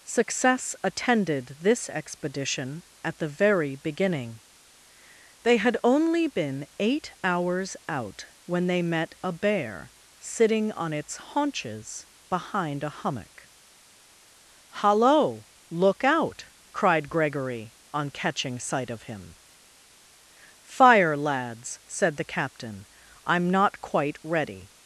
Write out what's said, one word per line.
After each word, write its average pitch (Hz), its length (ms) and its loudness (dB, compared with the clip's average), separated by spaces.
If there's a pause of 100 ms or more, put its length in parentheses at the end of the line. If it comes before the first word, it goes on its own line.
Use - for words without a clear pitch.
Success - 800 0
attended 156 760 0
this 202 300 0
expedition 143 920 -6 (200)
at 160 160 -6
the 165 80 -4
very 151 480 2
beginning. 147 640 -4 (1040)
They 240 140 6
had 220 260 2
only 330 440 4
been 143 400 -2 (120)
eight 247 340 -2 (100)
hours 180 540 -2 (100)
out 120 400 -8 (180)
when 175 220 0
they 180 140 2
met 165 420 -2
a 185 80 -2
bear 147 600 -4 (260)
sitting 220 540 0
on 160 200 -4
its 151 240 -8
haunches - 880 -6 (240)
behind 165 540 -4
a 151 60 -6
hummock. - 580 -8 (1200)
"Hallo! 208 760 4 (240)
look 185 340 2
out!" 262 440 0 (240)
cried 160 380 2
Gregory, 135 680 -4 (180)
on 147 160 -2
catching 139 480 -4
sight 127 320 -4
of 117 140 -10
him. 92 320 -14 (1300)
"Fire, 202 560 6
lads," 127 680 -4
said 160 300 0
the 160 60 -6
captain, 113 640 -6 (380)
"I'm 175 240 2
not 190 320 2
quite 156 420 -2
ready." 123 480 -4 (140)